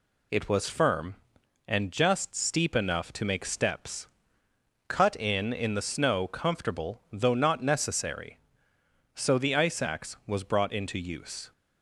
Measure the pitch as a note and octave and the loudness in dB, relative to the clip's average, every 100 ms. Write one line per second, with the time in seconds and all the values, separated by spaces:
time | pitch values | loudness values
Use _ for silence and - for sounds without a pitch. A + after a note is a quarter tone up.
0 | _ _ _ G#2+ - G2+ - - D#3 E2 | _ _ _ -4 2 0 0 2 2 2
1 | E2 - _ _ _ _ - G#2 G2 - | -4 -12 _ _ _ _ -2 0 0 2
2 | E3+ F#3+ - - - D#3+ E3 A#2+ G2 E2+ | 4 4 -2 -4 -2 2 2 2 2 0
3 | - - G#2 F#2+ - - A2 - - - | -2 -4 0 0 -2 0 0 0 -10 -12
4 | - _ _ _ _ _ _ _ _ - | -12 _ _ _ _ _ _ _ _ 4
5 | G3+ - G#2+ G2 G#2+ A#2+ A2 G#2 - - | 4 4 -2 0 -2 -2 -2 -2 -2 0
6 | C#3 G2 F#2+ - E3+ E3 - E2+ E2 A2+ | 2 2 0 -2 -2 -2 -4 -4 -6 -8
7 | _ G2+ B2 B2 D3+ D3 C3 C#3+ - - | _ 0 2 4 2 2 0 0 0 -4
8 | E2 - - - _ _ _ _ _ _ | -4 -8 -12 -18 _ _ _ _ _ _
9 | _ - - B2+ C#3 C#3 E3 - A#2 D#2+ | _ -4 2 4 4 2 2 0 -4 -4
10 | - - - G2+ F#2 G#2 G2+ G#2+ G2 F#2+ | -8 -14 -4 -4 2 2 2 -2 -4 -6
11 | F2 E2 - - - _ _ _ | -6 -8 -10 -14 -14 _ _ _